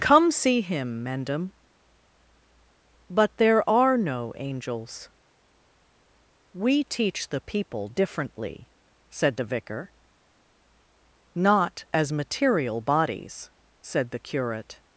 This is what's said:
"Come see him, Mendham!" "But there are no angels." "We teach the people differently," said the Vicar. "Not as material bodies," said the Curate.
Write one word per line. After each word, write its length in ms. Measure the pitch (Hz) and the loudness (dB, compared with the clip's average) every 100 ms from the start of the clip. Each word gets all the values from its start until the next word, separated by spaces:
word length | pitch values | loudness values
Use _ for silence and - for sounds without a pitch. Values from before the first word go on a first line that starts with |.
"Come 300 | - 294 339 | 6 6 6
see 300 | - 262 247 | 2 2 2
him, 420 | 180 160 127 113 | 0 -4 -4 -6
Mendham!" 500 | 123 135 131 147 185 _ _ _ _ _ _ _ _ _ _ _ _ _ _ _ _ | -4 -4 -4 -4 -6 _ _ _ _ _ _ _ _ _ _ _ _ _ _ _ _
"But 280 | 180 214 - | 2 2 4
there 300 | 226 220 - | 6 6 4
are 280 | 220 262 254 | 4 4 4
no 360 | 180 123 117 | 0 -2 -4
angels." 760 | - 139 135 127 117 113 - - _ _ _ _ _ _ _ _ _ _ _ _ _ _ | -6 -6 -6 -6 -6 -8 -16 -18 _ _ _ _ _ _ _ _ _ _ _ _ _ _
"We 300 | 180 226 285 | -2 2 2
teach 460 | 285 - 214 - - | 0 -2 -2 -2 -6
the 100 | 143 | -6
people 480 | - 208 196 110 104 | -4 -6 -4 -6 -4
differently," 840 | 123 190 - - - 104 - - _ _ _ _ | 0 0 0 -6 -6 -10 -10 -18 _ _ _ _
said 280 | - 147 120 | 0 0 0
the 80 | |
Vicar. 480 | 110 123 - 110 185 _ _ _ _ _ _ _ _ _ _ _ _ _ _ 175 | -4 -6 -6 -10 -10 _ _ _ _ _ _ _ _ _ _ _ _ _ _ 0
"Not 480 | 196 208 175 - - | 4 4 2 -6 -4
as 200 | 160 147 | -2 0
material 680 | 147 143 - 277 196 127 113 | -2 -6 0 2 2 0 -2
bodies," 680 | 113 151 151 101 98 - - _ _ _ | 0 0 0 -4 -10 -16 -20 _ _ _
said 300 | - 156 123 | -4 -4 -2
the 80 | 131 | -6
Curate. 600 | - 143 120 110 - - _ | -6 -4 -4 -6 -10 -20 _